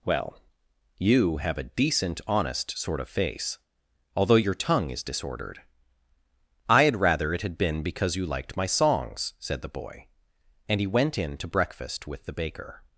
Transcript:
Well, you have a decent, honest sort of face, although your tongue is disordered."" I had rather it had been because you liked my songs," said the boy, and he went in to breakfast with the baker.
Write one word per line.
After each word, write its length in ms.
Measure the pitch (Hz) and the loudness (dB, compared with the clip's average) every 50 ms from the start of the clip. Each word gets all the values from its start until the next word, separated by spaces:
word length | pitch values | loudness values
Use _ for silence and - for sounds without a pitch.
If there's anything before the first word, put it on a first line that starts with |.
| _ | _
Well, 380 | 92 82 67 50 50 - - _ _ _ _ _ _ _ _ _ _ _ | 0 0 0 0 -6 -12 -16 _ _ _ _ _ _ _ _ _ _ _
you 400 | _ 90 101 123 131 104 85 78 | _ 4 4 6 6 6 4 2
have 200 | 73 71 85 76 | 0 -2 -4 -4
a 60 | 71 67 | -4 -8
decent, 580 | - _ - 135 156 - - 98 87 82 - - | -6 _ 0 0 0 0 -2 -2 -2 -4 -6 -4
honest 500 | - 104 107 82 65 64 - - - - | 0 0 0 0 0 -2 -6 -6 -6 -8
sort 220 | - - - 82 69 | -8 -4 -4 -4 -4
of 100 | 65 - | -4 -4
face, 480 | - - 95 78 - - - - - _ _ _ _ _ _ _ _ _ _ _ _ | -2 0 0 0 -2 -6 -8 -8 -8 _ _ _ _ _ _ _ _ _ _ _ _
although 200 | 98 98 95 117 | 0 4 6 6
your 200 | 113 110 98 92 | 6 6 2 -2
tongue 360 | - - - 170 135 87 69 | -2 0 0 0 0 0 -4
is 120 | 62 - - | -6 -8 -8
disordered."" 580 | - 67 - - 71 64 - 50 50 50 - - _ _ _ _ _ _ _ _ _ _ _ _ _ _ _ _ _ _ _ _ - | -8 -8 -6 -6 -8 -8 -8 -10 -12 -12 -16 -20 _ _ _ _ _ _ _ _ _ _ _ _ _ _ _ _ _ _ _ _ 4
I 140 | 113 127 151 | 6 8 8
had 140 | 151 123 | 6 4
rather 360 | 98 95 87 80 73 76 76 85 | 6 4 4 4 4 2 0 0
it 80 | 85 | -2
had 160 | - 98 82 | -2 -4 -2
been 260 | - 101 82 78 78 76 | 0 0 0 0 -2 -2
because 320 | 87 - - 98 90 82 | -4 -2 0 -2 0 0
you 120 | 95 92 | -2 -2
liked 300 | 80 69 65 65 - - | -2 -2 -4 -6 -6 -4
my 100 | 92 95 | -4 -2
songs," 680 | 92 - - 160 151 135 76 62 110 - - - - _ _ | 0 2 2 4 4 4 2 -2 -6 -8 -8 -8 -10 _ _
said 220 | - - 73 64 | -6 -6 -4 -4
the 80 | - 67 | -4 -8
boy, 380 | - 67 - - - - - _ _ _ _ _ _ _ _ _ _ _ _ | -8 -10 -10 -10 -12 -16 -18 _ _ _ _ _ _ _ _ _ _ _ _
and 140 | - 107 101 | -2 -2 0
he 60 | 101 | 0
went 300 | 95 98 117 139 156 - | 0 2 2 2 2 0
in 200 | - 87 73 71 - | -2 -4 -4 -4 -8
to 80 | - | -8
breakfast 600 | 85 - 95 90 - - - 64 62 - - - | -2 0 0 0 0 -4 -12 -12 -10 -10 -10 -8
with 180 | 73 71 - _ | -10 -10 -8 _
the 80 | - 73 | -10 -6
baker. 500 | - 82 78 - - - - - - _ _ _ | -4 -6 -6 -6 -10 -14 -14 -16 -20 _ _ _